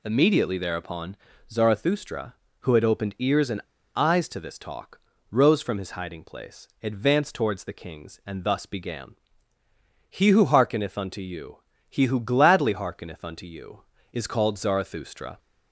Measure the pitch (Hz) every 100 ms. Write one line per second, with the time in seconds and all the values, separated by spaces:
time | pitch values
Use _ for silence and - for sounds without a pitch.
0 | 107 117 190 185 82 92 87 85 - 87
1 | 85 101 _ _ - 113 113 107 170 202
2 | - 73 71 _ _ _ - 117 110 110
3 | 107 - 127 147 139 107 - _ _ -
4 | 151 175 - - 78 - - 64 - -
5 | _ _ _ 110 143 151 - 104 92 -
6 | 87 82 - 65 52 - - _ 110 101
7 | 123 147 147 - 110 98 - - 92 78
8 | 80 - - 98 92 98 - 98 87 76
9 | 65 - _ _ _ _ _ _ _ _
10 | _ - 202 202 151 139 123 113 101 -
11 | 98 104 92 85 69 - _ _ _ -
12 | 127 127 113 123 156 185 131 101 92 -
13 | 82 80 82 82 87 80 57 - _ _
14 | _ 120 - 117 110 104 107 98 95 82
15 | 69 - 64 - _ _ _